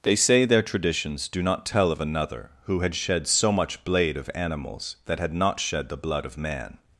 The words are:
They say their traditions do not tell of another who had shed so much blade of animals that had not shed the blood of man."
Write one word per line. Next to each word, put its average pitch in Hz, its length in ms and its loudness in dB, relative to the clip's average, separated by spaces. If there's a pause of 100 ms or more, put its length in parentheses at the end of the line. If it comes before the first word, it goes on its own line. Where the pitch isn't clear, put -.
They 98 120 4
say 127 300 6
their 113 180 6
traditions 82 640 -2
do 90 160 -2
not 92 220 0
tell 95 260 4
of 78 120 0
another 76 500 -4 (140)
who 92 160 0
had 87 140 0
shed 85 320 -2
so - 240 2
much 92 340 0
blade 87 320 2
of 71 180 -8
animals 73 640 -6 (100)
that 85 120 -2
had 85 140 -2
not 92 260 0
shed 71 300 -4
the 73 80 -6
blood 73 300 -4
of 67 100 -12
man." 73 420 -6 (220)